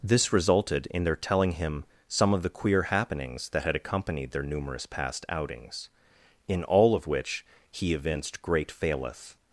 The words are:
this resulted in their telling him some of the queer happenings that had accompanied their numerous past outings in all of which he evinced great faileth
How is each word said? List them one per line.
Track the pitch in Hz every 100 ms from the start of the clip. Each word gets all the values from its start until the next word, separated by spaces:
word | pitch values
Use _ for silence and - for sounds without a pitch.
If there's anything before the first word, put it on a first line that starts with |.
this | 101 117 -
resulted | 101 87 92 - 71 -
in | 90
their | 82
telling | 78 - 95 92
him | 82 80 73 - _ _
some | - 101
of | 101
the | 87
queer | - 107 98
happenings | - 98 117 73 65 62 -
that | 76
had | 80
accompanied | 76 - 95 - 76 65
their | 71
numerous | 69 73 69 62 -
past | - 67 - -
outings | 82 71 58 - - - _ _ _ _ _ -
in | 92
all | - 95 117
of | 101 78
which | 69 - - _ - _
he | - 90
evinced | 78 78 73 - -
great | - 82 73
faileth | - 82 71 62 - - - _